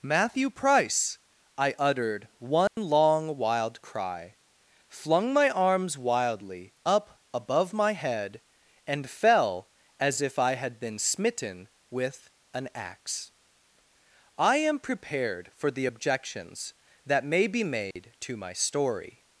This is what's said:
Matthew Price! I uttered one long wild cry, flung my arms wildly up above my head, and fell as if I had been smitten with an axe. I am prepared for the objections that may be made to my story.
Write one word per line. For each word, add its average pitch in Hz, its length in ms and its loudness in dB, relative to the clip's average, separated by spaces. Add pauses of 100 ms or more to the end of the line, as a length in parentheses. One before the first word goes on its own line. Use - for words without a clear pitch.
Matthew 220 460 0
Price! - 680 2 (400)
I 139 160 2
uttered 117 520 0 (100)
one 165 440 0
long 156 540 4
wild 117 460 -2
cry, 92 540 -8 (520)
flung 180 440 0
my 285 180 4
arms 185 480 2
wildly 113 720 -2 (140)
up 202 340 0 (140)
above 135 380 0
my 214 220 0
head, 110 460 -4 (460)
and 143 240 -4
fell 135 600 2 (280)
as - 220 0
if 139 180 -2
I 127 160 2
had 123 240 -8
been 110 220 -8
smitten 117 680 -4 (220)
with 127 400 -6 (240)
an 131 220 -6
axe. - 560 -10 (1040)
I 226 200 4
am 302 200 0
prepared 127 760 -4
for - 160 -2
the 131 180 -2
objections 120 880 -4 (320)
that 135 180 2
may 170 220 2
be 226 180 -2
made 104 560 -6
to 123 160 -8
my 92 160 -10
story. - 760 -4 (140)